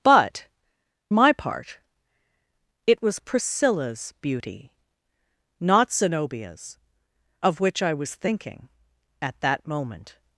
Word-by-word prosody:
But, 275 +1 +6 0.6
my 250 +7 +8
part, - - -7 1.1
it 465 0 +5
was 210 -3 0
Priscilla's 210 - -1
beauty, 130 -4 -7 0.9
not 205 +7 +5
Zenobia's, 145 - -3 0.6
of 185 -4 +2
which 190 0 0
I 170 -3 +1
was 145 -3 -6
thinking 200 +1 -6 0.5
at - - -6
that - - -1
moment. 145 -7 -8
180 Hz, 100 wpm, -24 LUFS, 145-220 Hz, 1.1 s, my